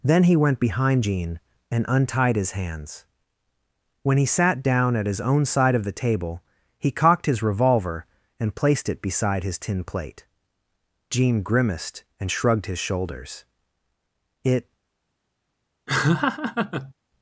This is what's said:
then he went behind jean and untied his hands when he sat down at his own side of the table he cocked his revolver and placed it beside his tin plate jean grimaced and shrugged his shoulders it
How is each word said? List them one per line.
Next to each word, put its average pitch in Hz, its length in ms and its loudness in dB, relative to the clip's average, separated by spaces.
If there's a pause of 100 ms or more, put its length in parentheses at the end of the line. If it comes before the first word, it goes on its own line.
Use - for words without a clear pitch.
then 160 200 4
he 180 120 6
went 147 240 2
behind 127 440 2
jean 90 380 -4 (320)
and 117 180 0
untied 131 460 0
his 98 160 -2
hands 82 540 -10 (960)
when 139 140 2
he 139 80 4
sat 170 380 0
down 127 320 2
at 104 120 0
his 101 140 -2
own 139 240 2
side 131 300 2
of 113 80 0
the 98 80 -4
table 90 500 -4 (380)
he 143 120 0
cocked 170 340 4
his 117 180 0
revolver 104 640 0 (320)
and 107 160 -2
placed 143 320 0
it - 140 -4
beside 98 420 -2
his 92 160 -6
tin 95 240 -4
plate - 420 -10 (880)
jean 120 320 2
grimaced 107 600 -2 (140)
and 95 120 -4
shrugged 113 360 0
his 90 120 -6
shoulders 80 640 -6 (1000)
it 127 240 0 (2500)